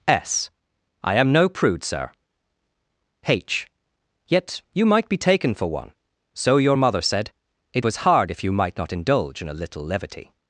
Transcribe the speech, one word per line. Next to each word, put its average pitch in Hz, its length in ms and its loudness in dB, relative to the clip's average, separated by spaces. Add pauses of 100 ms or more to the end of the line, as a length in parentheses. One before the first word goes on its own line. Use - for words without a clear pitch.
S. - 420 -2 (540)
I 95 120 0
am 135 160 4
no 170 180 4
prude, 98 340 0
Sir. 67 280 -6 (1160)
H. - 400 -2 (600)
Yet - 340 -2 (120)
you 208 120 2
might 220 240 2
be 185 80 0
taken 185 360 2
for 92 160 -4
one. 65 220 -8 (420)
So 131 240 2
your 139 200 4
mother 120 260 2
said, 104 300 -4 (420)
"It 123 140 0
was 113 140 0
hard 120 340 2
if - 120 -8
you 95 80 0
might 98 260 0
not 82 140 -6
indulge 87 500 -2
in 80 80 -8
a 73 40 -8
little 78 300 -10
levity." - 480 -8 (180)